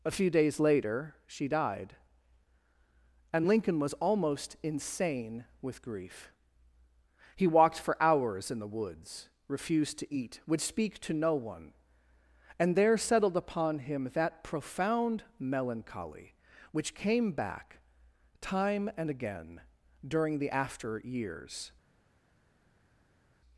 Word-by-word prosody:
A 160 Hz, -, -1 dB
few 185 Hz, 0 st, +2 dB
days 155 Hz, -2 st, +4 dB
later, 150 Hz, -1 st, +3 dB
she 145 Hz, -, -5 dB
died 155 Hz, 0 st, -1 dB, 1.4 s
and 165 Hz, +1 st, +2 dB
Lincoln 200 Hz, -4 st, +4 dB
was 145 Hz, 0 st, -1 dB
almost 160 Hz, -6 st, 0 dB
insane 140 Hz, -, -3 dB, 0.2 s
with 130 Hz, -3 st, -8 dB
grief. 95 Hz, -6 st, -11 dB, 1.0 s
He 190 Hz, -, +2 dB
walked 160 Hz, -1 st, +8 dB
for -, -, -2 dB
hours 130 Hz, -12 st, +4 dB
in 125 Hz, -, -4 dB
the 105 Hz, 0 st, -9 dB
woods, 80 Hz, -8 st, -8 dB, 0.2 s
refused 150 Hz, +1 st, 0 dB
to -, -, -7 dB
eat, 125 Hz, -4 st, -6 dB
would 160 Hz, 0 st, +1 dB
speak 205 Hz, +6 st, -1 dB
to 170 Hz, -, -4 dB
no 160 Hz, 0 st, +2 dB
one, 95 Hz, -, -8 dB, 0.8 s
and 175 Hz, +2 st, +3 dB
there 220 Hz, +3 st, +7 dB
settled 215 Hz, -3 st, +4 dB
upon 160 Hz, -3 st, -1 dB
him 135 Hz, -1 st, -4 dB
that 160 Hz, 0 st, -1 dB
profound 220 Hz, -, -1 dB
melancholy 115 Hz, -, -5 dB, 0.4 s
which 155 Hz, -1 st, -3 dB
came 220 Hz, 0 st, +2 dB
back, -, -, -7 dB, 0.6 s
time 200 Hz, +2 st, 0 dB
and 160 Hz, -1 st, -4 dB
again, 100 Hz, -, -7 dB, 0.5 s
during 155 Hz, -1 st, +1 dB
the 145 Hz, 0 st, -2 dB
after 125 Hz, -4 st, -3 dB
years. 120 Hz, -, -8 dB
155 Hz, 115 wpm, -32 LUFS, 125-175 Hz, 1.4 s, walked